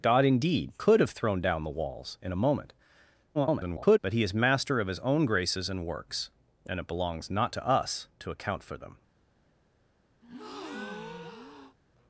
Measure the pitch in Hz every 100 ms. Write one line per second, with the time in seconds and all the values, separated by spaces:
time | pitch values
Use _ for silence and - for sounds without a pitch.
0 | 117 127 139 127 156 135 65 - - 220
1 | 147 - 113 95 92 80 78 73 73 113
2 | - - 95 90 127 135 - _ _ _
3 | _ _ _ 151 143 151 90 82 - 214
4 | 98 113 101 107 123 139 - 127 95 90
5 | 127 147 143 98 87 95 92 95 85 73
6 | - - - _ _ _ - 92 80 85
7 | 87 82 - 98 117 - - 127 - -
8 | - _ 90 82 - 87 - 73 - -
9 | _ _ _ _ _ _ _ _ _ _
10 | _ _ 233 240 427 415 330 220 208 190
11 | 160 170 165 220 269 294 269 _ _ _